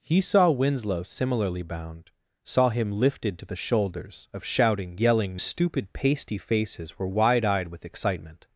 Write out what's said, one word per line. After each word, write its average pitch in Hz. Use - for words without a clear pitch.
He 170
saw 185
Winslow 123
similarly 107
bound, 82
saw 127
him 113
lifted 107
to -
the 95
shoulders 98
of 101
shouting, 98
yelling 104
stupid, -
pasty -
faces -
were 95
wide 110
eyed 98
with 82
excitement. 90